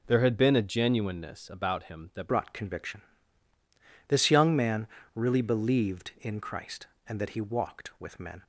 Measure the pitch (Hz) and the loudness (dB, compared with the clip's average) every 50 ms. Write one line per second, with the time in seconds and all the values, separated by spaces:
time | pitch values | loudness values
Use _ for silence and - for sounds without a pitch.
0 | _ - 120 113 127 127 117 101 127 139 139 120 104 95 - 117 117 120 123 113 | _ 2 2 4 4 2 4 4 4 6 6 4 2 0 0 0 2 2 2 0
1 | 104 95 90 87 82 73 65 - - - 87 92 98 92 92 90 - - 82 80 | 0 -2 -4 -8 -10 -12 -14 -16 -18 -18 -10 -6 -4 -4 -4 -4 -6 -12 -14 -14
2 | 80 87 _ 101 90 - 127 110 - - - - 110 95 87 85 - - - 104 | -14 -14 _ -12 -4 -2 -2 -2 -2 -4 -10 -10 -8 -6 -8 -8 -8 -12 -14 -14
3 | - _ _ _ _ _ _ _ _ _ _ _ _ _ _ _ _ - - - | -20 _ _ _ _ _ _ _ _ _ _ _ _ _ _ _ _ -20 -20 -20
4 | _ - 143 135 - - 151 147 156 165 160 139 120 113 110 107 110 - - - | _ 0 2 2 4 6 6 6 6 6 4 2 2 0 0 -2 -4 -8 -14 -20
5 | - _ _ 113 117 123 123 131 120 104 117 110 107 117 131 127 110 98 95 90 | -20 _ _ -2 0 2 2 2 2 0 0 0 2 2 2 2 2 0 -2 -6
6 | - - - - - 117 104 104 - - - 87 - - - - - _ _ _ | -12 -18 -18 -10 -8 -6 -6 -6 -8 -8 -10 -10 -10 -10 -16 -16 -16 _ _ _
7 | _ - 113 101 104 - - 110 107 101 117 120 98 - - - - - - _ | _ -10 -6 -6 -6 -4 -4 -6 -6 -4 -4 -4 -4 -6 -10 -16 -18 -18 -16 _
8 | - 78 - - 92 85 85 101 - | -14 -14 -12 -12 -14 -12 -14 -14 -16